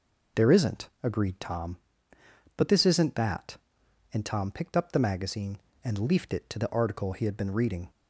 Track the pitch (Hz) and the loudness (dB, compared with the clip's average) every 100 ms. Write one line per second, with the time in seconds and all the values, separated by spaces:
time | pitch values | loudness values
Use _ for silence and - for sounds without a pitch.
0 | _ _ _ - 113 196 127 92 - _ | _ _ _ 2 6 6 4 -2 -16 _
1 | 127 107 98 92 - 87 85 90 _ _ | -4 0 -2 -4 -8 -6 -6 -10 _ _
2 | _ _ - _ _ - 151 202 190 170 | _ _ -20 _ _ -2 2 4 4 4
3 | 156 - 110 85 - - _ _ _ _ | 2 2 -2 -2 -8 -20 _ _ _ _
4 | _ 110 101 107 98 - 170 170 - 143 | _ -6 -2 -4 -4 -6 -2 -2 0 0
5 | 117 92 95 110 101 98 _ _ 131 101 | 0 0 -6 -6 -8 -10 _ _ -6 -4
6 | 120 180 - 90 _ 107 110 117 113 - | 0 0 0 -8 _ -6 -4 0 -2 -2
7 | 98 90 110 98 98 101 117 90 85 _ | -6 -2 -4 -2 -4 0 -2 -4 -10 _